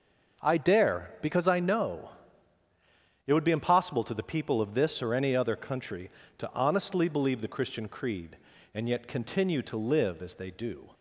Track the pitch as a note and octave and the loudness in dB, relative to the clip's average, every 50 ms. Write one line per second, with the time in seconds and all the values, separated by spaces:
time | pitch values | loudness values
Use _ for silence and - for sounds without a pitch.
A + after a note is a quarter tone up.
0 | _ _ _ _ _ _ _ _ - D3 E3+ E3 C3 F3 G3 A3+ G3+ A#2 F2+ F2+ | _ _ _ _ _ _ _ _ 0 2 2 4 6 6 6 6 6 4 2 0
1 | F2 - - - - D3+ D3 F3+ E3 F#3 F3+ F3+ F3 F3+ G#3 A#3 F#3 G#2+ F2 D#2+ | -4 -10 -12 -6 -4 0 0 2 4 4 2 4 2 2 0 0 0 -4 -4 -8
2 | - - - - - - _ _ _ _ _ _ _ _ _ _ _ _ _ _ | -12 -16 -18 -20 -20 -20 _ _ _ _ _ _ _ _ _ _ _ _ _ _
3 | _ _ _ _ _ - C#3+ D#3+ D3+ E3 E3 D3 - - F3+ F#3 F3 - D3+ B2 | _ _ _ _ _ 2 2 4 4 2 0 2 4 6 4 4 4 2 -2 -2
4 | G#2+ - A#2 G#2 - - - D#3+ D3 - C#3 A2+ G#2+ G2+ G#2 B2 D3 D#3 - - | -2 -2 -4 -6 -4 -4 -4 -4 0 0 0 0 0 0 2 0 0 2 0 -4
5 | B2+ A2+ A#2 C3 C#3 C#3 B2+ B2+ B2 A2+ G#2+ - - - C#3 B2+ - - G#2 F2 | -2 -2 0 0 2 2 2 2 2 0 -2 -4 -4 -6 -6 -6 -6 -8 -10 -10
6 | F#2 F#2+ - - - - _ - - - - - B2+ C#3+ E3+ G3 - - - F3+ | -10 -14 -18 -20 -20 -20 _ -10 -10 -6 -2 0 2 2 2 0 -2 -2 0 0
7 | E3 E3+ D3 D3+ C#3 C3+ C3 A2+ G#2+ G#2 - - C3 - - A#2+ A2 G#2 - - | 0 0 0 0 0 0 0 -2 -4 -6 -4 -4 -4 -4 -4 -8 -8 -10 -8 -6
8 | - B2 G#2 F2+ E2 D#2+ - - - - - - - _ - G#2 A#2 A#2 A#2+ A#2 | -4 -4 -4 -4 -8 -12 -18 -20 -20 -20 -20 -20 -20 _ -8 -6 -2 -2 -2 -2
9 | - - - B2+ A2+ - - F#3+ F#3+ F#3 E3+ C3+ A2+ - - A2 A2 A#2+ D3+ D#3 | -4 -6 -6 -6 -4 -2 0 0 2 2 0 -2 -2 -2 -4 -4 0 2 2 2
10 | A#2+ F#2+ E2+ E2 F#2 E2+ - - F#2+ F#2+ F2+ - A#2 A#2 F#2 - - G2+ - _ | 2 2 -2 -4 -10 -12 -10 -10 -12 -12 -8 -6 -6 -6 -6 -8 -14 -20 -20 _